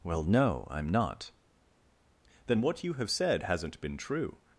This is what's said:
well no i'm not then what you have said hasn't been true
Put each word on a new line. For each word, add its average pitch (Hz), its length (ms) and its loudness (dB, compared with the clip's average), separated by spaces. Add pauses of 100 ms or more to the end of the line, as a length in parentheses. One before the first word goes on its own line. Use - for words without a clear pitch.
well 82 200 0
no 90 480 4
i'm 76 180 -4
not 95 400 0 (1160)
then 113 140 4
what 156 220 0
you 175 100 -2
have 127 180 -4
said 151 320 2
hasn't 85 400 -2
been 71 160 -6
true 139 420 -6 (180)